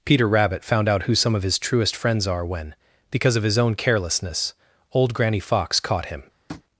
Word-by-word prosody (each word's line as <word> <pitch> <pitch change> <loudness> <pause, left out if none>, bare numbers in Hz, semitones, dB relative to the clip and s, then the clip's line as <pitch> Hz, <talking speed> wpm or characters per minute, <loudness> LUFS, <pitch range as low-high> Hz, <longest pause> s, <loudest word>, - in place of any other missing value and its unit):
Peter 140 -7 +4
Rabbit 105 -3 +1
found 110 -2 +1
out 100 -3 +1
who 115 - 0
some 115 0 +3
of 100 - -2
his 95 -2 +1
truest 115 -6 0
friends 110 -4 -1
are 90 -2 -3
when, 80 -4 -9 0.4
because 130 -2 +2
of 115 - 0
his 110 0 +1
own 120 -2 +2
carelessness, 95 - -1 0.4
old 130 -2 +2
Granny 110 -3 0
Fox - - 0
caught - - -4
him. - - -11
110 Hz, 195 wpm, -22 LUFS, 95-120 Hz, 0.4 s, Peter